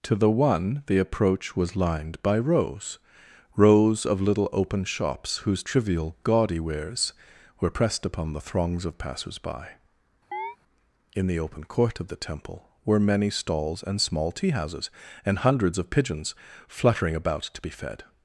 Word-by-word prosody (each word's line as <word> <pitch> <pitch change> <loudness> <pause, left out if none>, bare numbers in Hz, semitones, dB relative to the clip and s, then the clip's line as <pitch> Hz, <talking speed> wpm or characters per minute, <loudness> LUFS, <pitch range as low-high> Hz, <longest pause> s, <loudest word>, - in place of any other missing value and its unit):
To 115 - +2
the 110 0 +5
one, 125 - +2
the 95 - +3
approach 95 0 +1
was 90 +2 -1
lined 80 -4 -2
by 105 +2 +3
rows 130 -6 0 0.6
rows 105 +1 +7
of 100 -2 +1
little 100 0 +2
open 95 0 0
shops, - - -2
whose 95 -2 -1
trivial 85 -10 -1
gaudy 110 -7 +3
wares 80 -2 -2 0.5
were - - +1
pressed - - 0
upon 80 -1 -4
the 75 - -7
throngs 85 +2 -2
of 85 - -7
passers - - -8
by. - - -10 1.4
In 95 -2 -1
the 85 -2 -1
open 80 -1 -7
court 115 +6 0
of - - -7
the - - -9
temple - - -10 0.2
were 105 -1 +4
many 105 0 +3
stalls 80 -2 -3
and 100 +2 -1
small 80 -3 +1
tea 190 - -1
houses, 115 - -3 0.3
and 100 0 +1
hundreds 100 -7 +3
of 90 0 -4
pigeons 105 - 0 0.3
fluttering 80 -1 +2
about 80 - -2
to - - -8
be - - -7
fed. - - -11
95 Hz, 160 wpm, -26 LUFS, 85-105 Hz, 1.4 s, rows